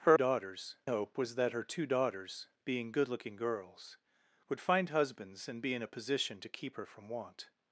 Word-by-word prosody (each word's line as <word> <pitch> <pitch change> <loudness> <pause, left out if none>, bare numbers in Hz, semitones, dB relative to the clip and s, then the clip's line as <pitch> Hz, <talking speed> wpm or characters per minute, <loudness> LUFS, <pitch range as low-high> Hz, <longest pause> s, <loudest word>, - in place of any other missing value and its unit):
Her 160 -1 +11
daughters 125 -10 +4
hope 105 +5 -1
was 120 -3 0
that 125 -1 +4
her 115 -1 -3
two 170 - -2
daughters, 125 -9 0 0.2
being 120 -3 -1
good 140 +1 +4
looking 120 -2 -5
girls, 110 -4 -4 0.5
would - - -2
find 185 0 +5
husbands 130 - 0
and 115 - -6
be 130 +1 +1
in 120 - -3
a 110 - -4
position 120 -3 0
to - - -9
keep - - -8
her - - -6
from 105 -1 -18
want. 110 -6 -8
120 Hz, 195 wpm, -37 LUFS, 110-135 Hz, 0.5 s, Her